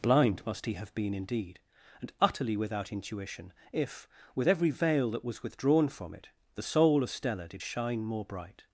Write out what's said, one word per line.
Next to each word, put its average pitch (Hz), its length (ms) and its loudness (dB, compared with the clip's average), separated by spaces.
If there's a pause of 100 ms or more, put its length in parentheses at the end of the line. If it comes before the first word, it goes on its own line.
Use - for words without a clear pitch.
Blind 123 440 4
must 110 200 -6
he 113 80 -2
have 104 220 -10
been 104 180 -2
indeed, 95 460 -6 (420)
and 117 180 -8
utterly 120 380 2
without 104 340 -4
intuition 98 600 -8 (180)
if - 360 -6 (280)
with 131 120 2
every 170 240 4
veil 143 400 2
that 117 120 -4
was 120 200 -6
withdrawn 143 440 4
from 85 260 -8
it - 160 -16 (260)
the 101 60 -8
soul 156 420 4
of 120 60 -2
Stella 95 380 -4
did 95 160 -12
shine 120 420 -4
more 110 200 -4
bright. 92 500 -10